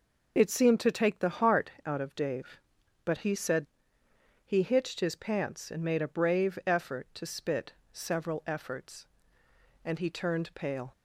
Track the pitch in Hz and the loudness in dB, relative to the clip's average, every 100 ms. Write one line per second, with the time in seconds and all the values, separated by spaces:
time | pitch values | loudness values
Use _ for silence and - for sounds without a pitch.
0 | _ _ _ - 220 - 247 226 233 - | _ _ _ 4 4 6 6 6 2 2
1 | 214 - 180 - 226 180 - - 156 143 | 0 2 -2 2 4 4 0 -10 -6 -4
2 | 135 - 139 127 - - _ _ _ _ | -4 -4 -4 -4 -8 -20 _ _ _ _
3 | - 160 208 202 - 160 147 _ _ _ | -4 -2 0 -2 0 0 0 _ _ _
4 | _ _ _ _ _ 196 180 254 - - | _ _ _ _ _ 0 4 2 2 -4
5 | 175 - - 214 127 - - 160 165 160 | -4 -4 -4 -2 -2 -6 -10 -4 -2 0
6 | 151 165 170 180 190 185 - 175 - 127 | -2 0 2 4 0 0 0 0 0 -10
7 | - - 165 - - 139 - _ _ - | -10 -12 -10 -6 -2 -4 -4 _ _ -16
8 | - 165 165 156 - 151 - 131 - - | -4 -4 -2 -6 -4 -6 -6 -10 -10 -20
9 | - _ _ _ _ _ _ _ - 165 | -20 _ _ _ _ _ _ _ -8 -4
10 | 175 - 180 165 165 - 147 135 127 _ | -4 -2 -2 -2 -4 -6 -6 -6 -8 _